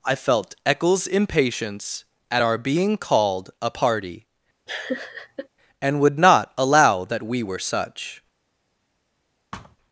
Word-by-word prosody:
I - - 0
felt - - -1
eccles 175 +6 +2
impatience 120 - -2 0.3
at 120 0 +2
our 115 -1 +2
being 170 - -1
called 95 - 0
a 115 +1 -3
party, 95 -7 -3 1.5
and 140 +1 0
would 145 +1 +3
not 185 +2 +6
allow 130 -8 +5
that 115 +4 -6
we 120 +2 -4
were 95 -4 -7
such. - - -6
125 Hz, 110 wpm, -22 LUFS, 110-150 Hz, 1.5 s, not